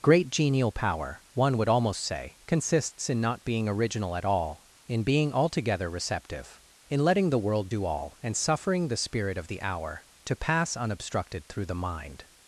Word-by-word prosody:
Great 160 -1 +7
genial 135 -6 +3
power, 95 - -3
one 130 0 +4
would 110 0 +2
almost 110 -3 +3
say, - - -5
consists 160 -2 +1
in 125 -6 0
not 115 +2 -1
being 115 -3 0
original 105 -3 -1
at 90 - -4
all; 90 -6 0 0.2
in 115 -2 -1
being 145 +4 +3
altogether 115 - +1
receptive; 90 0 -5 0.3
in 145 +1 +2
letting 185 +1 +5
the 125 -7 +2
world 105 -1 0
do 100 +1 -3
all, 90 - -4
and 110 -3 -2
suffering 165 - +2
the 115 -5 0
spirit 100 -6 -2
of 85 -3 -7
the - - -7
hour - - -5 0.2
to - - -2
pass 165 +1 +1
unobstructed 110 -5 -4
through 100 - -5
the 90 - -6
mind. 80 -6 -7
115 Hz, 180 wpm, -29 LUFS, 100-145 Hz, 0.3 s, Great